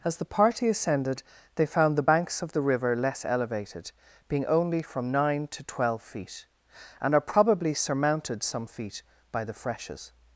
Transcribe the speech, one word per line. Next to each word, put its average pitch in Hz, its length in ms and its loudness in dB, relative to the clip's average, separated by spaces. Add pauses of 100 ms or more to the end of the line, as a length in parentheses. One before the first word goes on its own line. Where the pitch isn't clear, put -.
As 170 140 -2
the 165 80 -4
party 233 420 2
ascended 139 560 0 (320)
they 156 100 4
found 156 300 4
the 147 160 4
banks 165 320 2
of 170 120 -8
the 151 80 2
river 127 340 2
less 131 300 -2
elevated, 113 640 -4 (380)
being 143 160 0
only 170 360 2
from 123 300 -4
nine 147 380 0
to - 140 -12
twelve 117 380 -2
feet, - 460 -14 (540)
and 143 120 2
are 147 160 2
probably 196 440 4
surmounted 143 680 0
some 113 260 -4
feet - 360 -10 (300)
by 113 120 -4
the 107 120 -8
freshes. - 580 -8 (240)